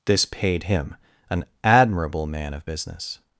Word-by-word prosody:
This 100 -1 +4
paid 90 -4 -2
him 90 -5 -2 0.3
an 90 -1 -3 0.2
admirable 95 - +4
man 75 -1 -7
of 70 +2 -13
business. 80 -1 -8
85 Hz, 140 wpm, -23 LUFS, 75-100 Hz, 0.3 s, This